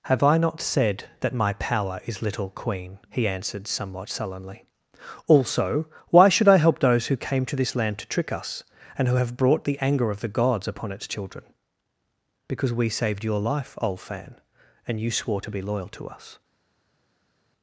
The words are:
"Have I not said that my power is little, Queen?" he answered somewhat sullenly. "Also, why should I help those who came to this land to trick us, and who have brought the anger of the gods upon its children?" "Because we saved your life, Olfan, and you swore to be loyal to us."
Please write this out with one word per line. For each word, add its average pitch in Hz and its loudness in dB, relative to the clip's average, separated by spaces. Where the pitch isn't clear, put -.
"Have 131 2
I 151 6
not 165 0
said 107 0
that - -2
my 107 0
power 98 -2
is 110 -6
little, 101 -4
Queen?" 92 -6
he 117 0
answered 98 -6
somewhat 95 -8
sullenly. 95 -8
"Also, 131 4
why 175 10
should 190 4
I 196 8
help 156 4
those 120 4
who 131 -4
came 131 0
to - -6
this 131 -2
land 107 -2
to - -14
trick - -2
us, - -8
and 131 0
who 123 2
have 123 0
brought 131 4
the 143 -2
anger 135 2
of 101 -4
the 113 -4
gods 117 0
upon 101 -8
its - -10
children?" - -8
"Because 127 -2
we 117 0
saved 107 -4
your 107 0
life, 127 -4
Olfan, 98 -6
and 110 -2
you 117 0
swore 104 -2
to 107 -8
be 98 -6
loyal 98 -4
to - -14
us." - -16